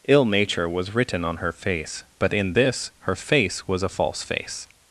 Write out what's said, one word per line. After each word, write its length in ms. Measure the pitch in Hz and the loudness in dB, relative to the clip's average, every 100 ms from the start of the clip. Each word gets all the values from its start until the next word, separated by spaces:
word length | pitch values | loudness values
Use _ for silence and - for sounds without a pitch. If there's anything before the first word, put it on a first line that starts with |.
| - | 6
Ill 180 | 143 | 4
nature 420 | 120 101 101 - 85 | 6 2 2 0 0
was 280 | 87 95 | -2 -2
written 280 | 110 127 90 | -2 0 -2
on 140 | 85 82 | -2 -2
her 160 | 87 | -4
face, 500 | - - 85 76 - - _ | -4 -4 -4 -6 -12 -16 _
but 140 | 95 | 0
in 220 | 104 95 | 2 2
this 380 | 90 131 - - _ | 2 2 0 -10 _
her 140 | - | -6
face 520 | 92 - 151 95 - - | -4 2 2 2 -4 -4
was 160 | 92 | -2
a 60 | 92 | -2
false 340 | - 78 - | 0 -2 -4
face. 440 | - - - - - _ _ | -6 -6 -6 -12 -14 _ _